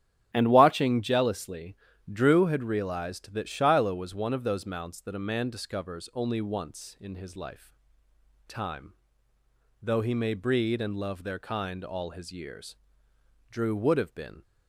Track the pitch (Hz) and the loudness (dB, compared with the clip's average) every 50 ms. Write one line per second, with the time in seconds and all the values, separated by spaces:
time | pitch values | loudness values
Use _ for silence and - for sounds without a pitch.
0 | _ _ _ _ _ _ - 120 117 117 120 127 139 156 - - 143 127 123 120 | _ _ _ _ _ _ 0 2 4 8 10 10 10 10 8 4 2 2 2 0
1 | 107 - 123 123 127 117 98 - - - 90 82 82 90 95 _ _ _ _ _ | 0 2 2 2 2 0 -2 -4 -8 -10 -10 -10 -10 -14 -16 _ _ _ _ _
2 | _ - 104 98 127 143 156 175 190 165 151 139 123 113 107 104 98 92 90 87 | _ -12 -2 4 6 8 8 8 6 4 2 -2 -2 -2 -2 0 0 -2 -4 -4
3 | 87 90 92 - - - 101 107 - - - - 135 143 160 151 117 101 92 90 | -6 -6 -8 -12 -14 -8 -6 -6 -6 -6 -2 2 4 6 6 6 4 2 -2 -4
4 | 92 90 90 101 107 113 131 131 120 113 101 95 - 101 92 87 85 87 87 - | -6 -8 -6 -4 -4 -2 -4 -2 -2 -2 -2 -2 -4 -8 -8 -8 -8 -10 -12 -12
5 | _ 104 98 98 98 104 113 117 120 123 113 107 - - - 98 90 92 87 85 | _ -10 -8 -6 -4 -4 -2 -2 -2 -4 -6 -10 -10 -8 -8 -8 -6 -8 -10 -12
6 | - - _ 127 120 120 117 113 107 101 104 101 85 73 - - - - - _ | -14 -10 _ -4 -2 -2 -2 -2 -2 -2 -4 -4 -6 -8 -12 -16 -18 -18 -18 _
7 | 101 98 92 92 95 87 87 92 82 65 - - - - _ _ _ _ _ _ | -14 -12 -12 -10 -12 -12 -10 -10 -12 -12 -12 -16 -20 -20 _ _ _ _ _ _
8 | _ _ _ _ _ _ _ _ _ - - 113 107 87 78 67 71 85 _ _ | _ _ _ _ _ _ _ _ _ -14 -10 -8 -8 -8 -8 -10 -14 -20 _ _
9 | _ _ _ _ _ _ _ _ _ _ _ _ _ _ _ _ - 110 113 113 | _ _ _ _ _ _ _ _ _ _ _ _ _ _ _ _ -4 0 0 0
10 | 107 120 120 120 117 110 110 98 90 123 131 123 113 110 117 117 110 107 101 101 | 2 0 0 0 0 -2 -2 -2 0 2 2 2 2 2 0 0 -2 -4 -4 -4
11 | 98 98 95 92 90 98 95 92 - - 113 107 98 92 92 92 92 - 92 92 | -4 -6 -6 -6 -6 -8 -8 -8 -8 -6 -6 -4 -4 -6 -6 -8 -10 -8 -6 -6
12 | 87 85 80 92 87 90 92 90 78 71 62 52 - - - _ _ _ _ _ | -6 -6 -10 -12 -14 -12 -12 -12 -12 -12 -12 -14 -16 -18 -20 _ _ _ _ _
13 | _ _ _ _ _ _ _ _ _ _ - 117 117 113 107 104 107 143 165 143 | _ _ _ _ _ _ _ _ _ _ -4 -2 0 0 0 2 2 2 2 2
14 | 101 78 _ - 76 60 50 - _ _ _ _ _ | 0 -4 _ -12 -12 -12 -14 -18 _ _ _ _ _